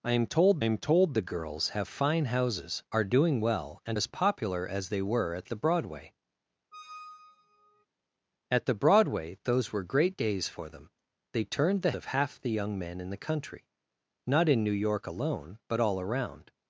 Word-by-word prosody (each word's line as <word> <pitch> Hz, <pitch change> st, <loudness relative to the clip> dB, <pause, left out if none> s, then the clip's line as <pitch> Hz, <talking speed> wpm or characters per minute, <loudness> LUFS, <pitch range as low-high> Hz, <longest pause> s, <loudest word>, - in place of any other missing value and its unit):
I 120 Hz, -, 0 dB
am 120 Hz, -1 st, +3 dB
told 170 Hz, -, +4 dB
am 110 Hz, -1 st, +2 dB
told 160 Hz, -, +3 dB
the 110 Hz, -, +2 dB
girls 80 Hz, -4 st, -3 dB
have 105 Hz, -1 st, -3 dB
fine 150 Hz, +3 st, +1 dB
houses, 120 Hz, -9 st, -2 dB
are 110 Hz, -, +3 dB
doing 130 Hz, -, +3 dB
well, 95 Hz, -10 st, -2 dB
and 115 Hz, -1 st, -2 dB
as 105 Hz, 0 st, +1 dB
popular 110 Hz, -, -1 dB
as 100 Hz, 0 st, -5 dB
they 100 Hz, -2 st, -1 dB
were 100 Hz, -3 st, 0 dB
at 90 Hz, -, -8 dB
the 120 Hz, -, -6 dB
Broadway. 165 Hz, +10 st, -2 dB, 2.4 s
At -, -, +2 dB
the -, -, +2 dB
Broadway, 95 Hz, -, +4 dB
those 125 Hz, -2 st, +1 dB
were 105 Hz, -2 st, -3 dB
great 155 Hz, -, +2 dB
days 100 Hz, -5 st, -1 dB
for -, -, -11 dB
them, -, -, -19 dB, 0.5 s
they 110 Hz, -, +1 dB
turned 175 Hz, -, +1 dB
the 180 Hz, -, +3 dB
of -, -, -8 dB
half 140 Hz, +1 st, -1 dB
the 125 Hz, -, -3 dB
young 105 Hz, -2 st, -2 dB
men 90 Hz, 0 st, -7 dB
in 90 Hz, -, -8 dB
the 100 Hz, -, -7 dB
country, 155 Hz, +4 st, -6 dB, 0.6 s
not 155 Hz, +6 st, +4 dB
in 120 Hz, -7 st, +4 dB
New 105 Hz, -, 0 dB
York 105 Hz, 0 st, -1 dB
alone, 85 Hz, +9 st, -5 dB
but 115 Hz, 0 st, -1 dB
all 105 Hz, -5 st, +1 dB
around. 120 Hz, +8 st, -5 dB
110 Hz, 180 wpm, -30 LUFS, 95-140 Hz, 2.4 s, told